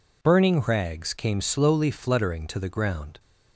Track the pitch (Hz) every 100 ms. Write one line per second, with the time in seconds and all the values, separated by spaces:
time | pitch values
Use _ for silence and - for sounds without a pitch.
0 | _ _ 156 180 190 170 117 110 87 80
1 | - - 117 101 - - 147 156 151 -
2 | - 123 98 82 80 101 92 113 107 82
3 | 76 - _ _ _